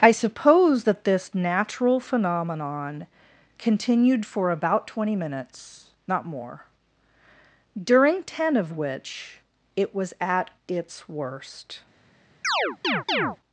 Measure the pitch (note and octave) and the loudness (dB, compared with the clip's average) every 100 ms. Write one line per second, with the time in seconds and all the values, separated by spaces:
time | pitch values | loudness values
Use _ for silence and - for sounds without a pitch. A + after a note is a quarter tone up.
0 | A3+ A3+ A3 - D4 E4 F4 B3+ A3 G3 | 6 6 -2 4 6 8 6 4 0 0
1 | - F#3+ - F#3+ F3 F3+ G#3+ - B3 B3+ | 0 0 -2 -4 0 0 -2 0 2 2
2 | - B3 F#3+ F3 E3+ D#3+ D3 D3 C#3+ D3 | 0 -2 0 -2 -4 -6 -6 -8 -8 -10
3 | E3+ _ _ _ _ - A#3 G#3+ - A#3+ | -14 _ _ _ _ -4 0 0 2 4
4 | B3 B3+ G#3 G#3 F3+ E3 E3 G#3+ - A#3 | 4 2 -2 -2 -2 0 0 -2 -2 -6
5 | G#3+ G#3 D#3+ C3+ B2+ - - - _ _ | -4 -4 -4 -8 -10 -18 -20 -20 _ _
6 | - F#3 C#3+ C#3+ A#2+ C#3+ - _ _ _ | -6 -6 -4 -10 -12 -16 -20 _ _ _
7 | _ _ _ _ _ _ _ G#3 F3+ B3 | _ _ _ _ _ _ _ -12 4 6
8 | C#4+ F#4 - - D#4+ C4 E3 D#3+ C#3+ C3+ | 6 2 -6 -4 0 0 0 -4 -4 -6
9 | - - - - _ _ _ - G3 G3 | -12 -16 -16 -20 _ _ _ -4 -4 -4
10 | F#3 - F3+ F#3 F#3 _ - F3+ E3+ - | -6 -6 -2 -2 -2 _ -6 -6 -6 -16
11 | - D3+ C3 C3+ - - - - _ _ | -12 -8 -8 -8 -16 -20 -18 -20 _ _
12 | _ _ _ _ - F#5+ - E4 F4 F#3+ | _ _ _ _ -4 -2 -4 -4 -4 -4
13 | - B4 F#4 - _ | -2 -2 -2 -6 _